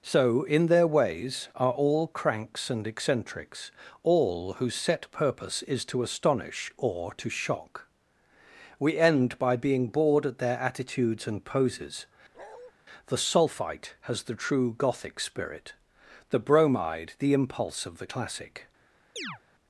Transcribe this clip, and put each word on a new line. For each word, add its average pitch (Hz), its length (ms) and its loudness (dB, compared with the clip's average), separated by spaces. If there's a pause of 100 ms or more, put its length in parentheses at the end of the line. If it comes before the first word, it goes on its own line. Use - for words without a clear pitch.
So, 127 400 4
in 156 220 4
their 170 220 6
ways, 127 640 0
are 127 200 2
all 147 340 2
cranks - 640 -4
and 110 160 -4
eccentrics, - 840 -6 (300)
all 95 520 2
whose 123 200 -2
set - 380 -2
purpose - 520 -2
is 127 220 -4
to 123 160 -2
astonish - 760 -2
or 87 400 -4
to - 140 -8
shock. - 580 -6 (920)
We 147 180 0
end 151 400 4
by 127 200 2
being 127 320 2
bored 147 360 4
at 127 140 -4
their 123 180 0
attitudes 123 680 -2
and 107 180 -6
poses. 120 640 -2 (1000)
The 127 100 0
Sulphite - 840 0
has 117 220 -6
the 117 120 -8
true 123 400 0
Gothic - 440 -4
spirit; - 540 -8 (560)
the 127 100 0
Bromide, 110 760 2
the 139 160 2
impulse 131 540 -2
of 85 100 -12
the 92 100 -12
classic. - 640 -10 (1040)